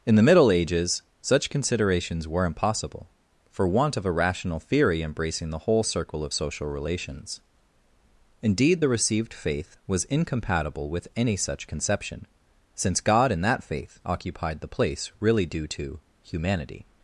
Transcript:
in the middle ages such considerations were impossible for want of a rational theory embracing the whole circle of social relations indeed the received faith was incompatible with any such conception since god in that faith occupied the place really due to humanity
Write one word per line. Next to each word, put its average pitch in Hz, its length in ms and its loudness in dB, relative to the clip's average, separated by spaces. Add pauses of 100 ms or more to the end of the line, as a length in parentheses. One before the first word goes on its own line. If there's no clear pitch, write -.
in 113 120 4
the 104 80 8
middle 151 260 8
ages 87 540 2 (180)
such - 300 0
considerations 95 760 0
were 87 200 0
impossible - 640 -4 (400)
for 98 160 0
want 127 280 2
of 95 100 -4
a 95 60 2
rational 85 480 0
theory 104 440 2
embracing 80 480 -6
the 80 160 -6
whole 110 160 2
circle 78 420 -4
of 71 80 -8
social 73 360 -6
relations 71 760 -6 (1000)
indeed 131 400 4
the 151 100 2
received 113 440 0
faith - 540 -6
was 95 180 0
incompatible 85 840 -2
with 85 160 -6 (100)
any 117 180 0
such - 320 -6
conception - 600 -4 (480)
since - 260 -2
god 117 300 4
in 85 100 0
that 110 220 0
faith - 420 -10
occupied 82 560 -4
the 78 60 -10
place - 540 -2
really 107 260 4
due 76 220 -6
to 71 320 -8 (220)
humanity 85 640 -4 (160)